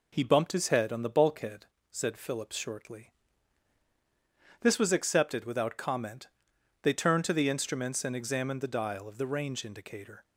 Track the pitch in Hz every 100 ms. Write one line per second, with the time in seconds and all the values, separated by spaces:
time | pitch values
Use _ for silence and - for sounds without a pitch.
0 | _ - 127 143 165 180 - 131 110 117
1 | 117 151 156 151 110 104 - _ _ -
2 | 120 - - 117 107 - - 107 - 110
3 | 113 _ _ _ _ _ _ _ _ _
4 | _ _ _ _ - - 233 226 202 180
5 | - 170 147 120 107 120 113 - - 127
6 | 110 123 - _ _ _ _ _ 147 139
7 | 170 165 165 160 139 139 - 135 127 131
8 | 135 123 120 135 131 135 131 123 107 101
9 | 104 107 131 143 143 127 110 101 - 107
10 | 98 107 _